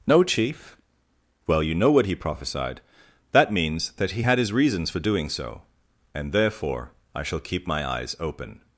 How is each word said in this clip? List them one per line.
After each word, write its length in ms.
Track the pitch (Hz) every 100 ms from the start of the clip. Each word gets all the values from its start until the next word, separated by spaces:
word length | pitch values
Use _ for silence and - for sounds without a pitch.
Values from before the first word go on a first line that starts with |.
| -
"No, 160 | 160
Chief." 540 | 180 - 117 - - - _ _ _ _ _ _ -
"Well, 140 | 80
you 140 | 78
know 160 | 80 123
what 140 | 143
he 100 | 98
prophesied. 680 | 87 78 69 65 69 64 67 _ _ _ _ _
That 220 | 131 151
means 380 | 101 80 80 - -
that 140 | 95
he 120 | 98
had 180 | 123 123
his 140 | 110
reasons 360 | 113 147 95 80
for 100 | 90
doing 300 | 95 98 76
so. 340 | - 62 - _ _ _ _ _
And 180 | 73 73
therefore 580 | 101 110 - 76 62 62 _ _
I 80 | -
shall 160 | 76 80
keep 280 | - 90 -
my 200 | 78 67
eyes 280 | 62 64 -
open." 420 | 80 71 60 - _